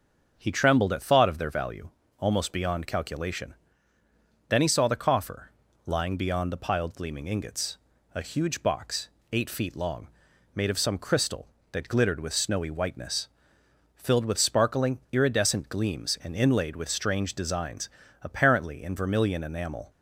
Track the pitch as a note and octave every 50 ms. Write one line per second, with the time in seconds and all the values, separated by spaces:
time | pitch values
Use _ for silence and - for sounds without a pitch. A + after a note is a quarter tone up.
0 | _ _ _ _ _ _ _ _ - G#2+ G2 - - C3+ C#3 C3 G#2 F#2 E2+ D#2
1 | - - C#3 C3+ B2 F#2+ D#2+ D#2+ E2 D2+ - D2+ C2 B1 A1+ G1+ D#2 D#2+ _ _
2 | _ _ _ _ G2 G#2 G#2 G2+ E2+ - - F2+ F2+ F2+ F2 E2+ E2 - - F2+
3 | D#2+ - D#2+ C#2+ E2 F#2 F2+ - - - - _ _ _ _ _ _ _ _ _
4 | _ _ _ _ _ _ _ _ _ _ - A#2+ D#3 D#3 - - B2+ A#2 A#2+ -
5 | - D3+ C#3 G#2 - - - - - - _ _ _ _ _ _ _ - E2 E2
6 | E2+ F2+ F#2+ F#2 F#2+ F2+ F2+ F2+ F2+ F2+ F2 F2 - - G2 F2 E2+ E2+ - -
7 | F2+ D#2+ D2+ C#2+ C#2+ F2 G#2+ G#2 D#2+ - - - - - - _ _ _ _ _
8 | _ _ _ F#2 F2 - - C#3+ E3 E3+ - - - A2 D2+ - - - - -
9 | - - _ _ _ _ - A#2 A#2 - - - G#2+ F2+ - D#2 F2 F2 D2 A#1
10 | G#1+ - _ _ _ _ _ _ _ _ _ G2+ G2+ G2+ G2+ - - A#2 G2+ F2+
11 | - - F3 D3 - - - - - _ _ _ _ _ - F2 E2 - - A#2+
12 | A#2+ G2+ E2 D2+ D#2 D#2+ - - - - G#2 F#2 E2+ D#2 D#2 E2 F2+ F#2 - B1+
13 | A#1+ - - - - _ _ _ _ _ _ _ _ _ _ _ _ _ _ _
14 | - - B2+ A#2+ A2+ A2 G2+ - - - - A2+ A2+ A#2+ - C3+ C3 C3 C3 B2
15 | _ _ - B2+ C#3 C3+ A2+ A2 G#2 - - G2+ D2 _ - G2 A2 G#2+ E2 B1
16 | A1+ - - - - F#2 E2 F#2+ B2 C3+ C3 G#2+ E2+ D#2 D2+ D#2+ D#2+ - - -
17 | - G#2+ F#2+ G2 G2 F#2 - - F2+ D#2+ F2+ F2 E2+ C#2 A1+ - - - - -
18 | - - _ _ - - - - C#3 C#3 B2+ G2 D#2+ E2 D2 - - F2 F#2+ F2
19 | F#2 F#2 G2+ A2 A2 G#2 F2+ E2 D#2+ D#2 D#2 E2+ F2 E2 D2 A#1 A1+ - _ _